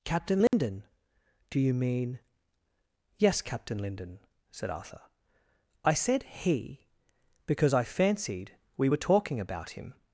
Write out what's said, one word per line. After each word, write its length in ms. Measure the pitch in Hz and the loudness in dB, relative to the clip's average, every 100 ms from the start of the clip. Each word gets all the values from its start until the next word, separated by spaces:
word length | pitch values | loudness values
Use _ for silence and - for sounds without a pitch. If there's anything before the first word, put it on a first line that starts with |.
"Captain 400 | - 165 - 190 | -2 -4 0 4
Lindon, 440 | 226 226 120 95 - _ _ _ _ _ _ | 4 4 0 -6 -16 _ _ _ _ _ _
do 80 | 139 | 0
you 140 | 135 | 2
mean?" 460 | 127 127 123 123 127 _ _ _ _ _ _ _ _ _ _ | 2 0 -2 -4 -8 _ _ _ _ _ _ _ _ _ _
"Yes 240 | 208 - | 4 4
Captain 400 | - 120 - 104 | -6 -10 -6 -6
Lindon," 400 | 101 95 90 90 _ _ _ | -6 -8 -12 -14 _ _ _
said 200 | - 95 | -8 -6
Arthur: 300 | 80 - - - _ _ _ _ _ _ _ | -6 -10 -18 -20 _ _ _ _ _ _ _
"I 100 | 151 | 0
said 300 | 156 - 262 | 2 2 0
'he,' 640 | - - 180 135 - 143 _ _ _ _ _ _ - | -2 -4 0 0 -2 -14 _ _ _ _ _ _ -4
because 260 | 151 143 | 2 4
I 100 | 127 | 4
fancied 720 | 113 - 190 208 - 92 95 _ _ - | 0 0 2 2 -4 -8 -10 _ _ 0
we 120 | 135 | 2
were 100 | 151 | 2
talking 420 | - 202 208 123 | 4 4 4 -6
about 320 | 98 87 80 | -4 -8 -8
him. 240 | - 120 - _ | -14 -14 -18 _